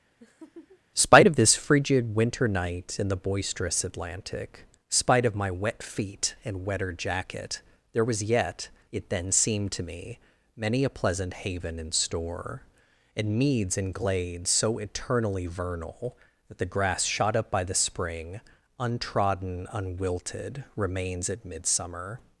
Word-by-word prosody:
Spite - - +11
of 185 -8 +5
this 110 -2 +9
frigid 140 -7 +3
winter 115 +3 +2
night 90 -2 -4
in 100 - -1
the 100 - -1
boisterous 95 +1 -1
Atlantic, - - -10 0.2
spite 125 -1 +5
of 115 -4 +1
my 100 -2 -2
wet 105 +6 -4
feet 100 -4 -3
and 95 -2 -8
wetter 95 -2 -3
jacket, 90 +1 -5 0.3
there 115 - +3
was 110 -3 -1
yet, 115 +3 -1 0.2
it - - -8
then 95 +2 -4
seemed 100 -1 +4
to - - -4
me, 90 +8 -12 0.4
many 115 +5 0
a 130 - +1
pleasant 90 -3 -3
haven 85 -4 -7
in 80 +1 -11
store; 85 +1 -2 0.5
and 110 +1 -2
meads 115 -10 +1
and 95 -2 -3
glades 90 -1 -3
so 110 0 +4
eternally 105 -3 -3
vernal, 90 -1 -8 0.3
that - - -19
the - - -3
grass 95 -1 0
shot 110 +3 +1
up 110 0 -2
by 90 - 0
the 95 +1 -7
spring, 85 +4 -1 0.4
untrodden, 100 -7 -2
unwilted, 95 +6 -6
remains 90 -2 -3
at - - -7
midsummer. 90 +7 -2
95 Hz, 140 wpm, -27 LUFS, 90-110 Hz, 0.5 s, Spite